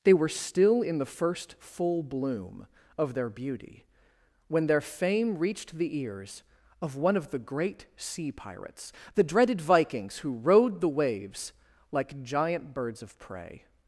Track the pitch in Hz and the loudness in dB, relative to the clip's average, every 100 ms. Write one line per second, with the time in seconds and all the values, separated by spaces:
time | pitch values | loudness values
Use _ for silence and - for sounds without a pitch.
0 | 202 185 156 - - 180 202 240 180 160 | 8 6 6 -2 -4 4 6 6 2 -2
1 | 131 - 170 175 - - - - 175 170 | -4 -2 -2 -2 -10 -18 -20 -4 0 0
2 | 143 135 135 117 92 90 - _ _ - | -2 -4 -2 -4 -8 -16 -20 _ _ -4
3 | 151 127 120 104 135 123 - - _ _ | -2 -2 -6 -6 -8 -8 -12 -20 _ _
4 | _ _ _ _ _ 160 156 151 143 - | _ _ _ _ _ 0 4 2 0 -4
5 | 180 208 226 180 180 214 - 160 170 151 | 0 0 0 0 -2 -2 -12 -6 -4 -2
6 | 123 98 98 - _ _ _ _ 160 135 | -6 -8 -12 -16 _ _ _ _ -8 0
7 | 170 202 147 139 110 139 185 - - - | 0 0 -2 -8 -6 -4 -4 -6 -20 -14
8 | - - 151 - 101 95 87 - - - | -12 -8 -8 -8 -14 -14 -14 -14 -18 -18
9 | - - 160 190 240 196 156 175 156 120 | -2 2 4 6 4 2 6 6 6 -4
10 | 98 - 151 117 127 202 247 180 170 139 | -8 -8 -6 -2 6 6 6 0 -2 0
11 | 139 104 98 - - _ _ _ _ 143 | 0 -2 -8 -12 -14 _ _ _ _ -4
12 | 135 139 123 143 165 170 156 131 120 110 | -4 -10 -4 -2 0 -2 -6 -6 -6 -8
13 | 104 - - 92 85 80 _ _ | -16 -18 -14 -12 -12 -16 _ _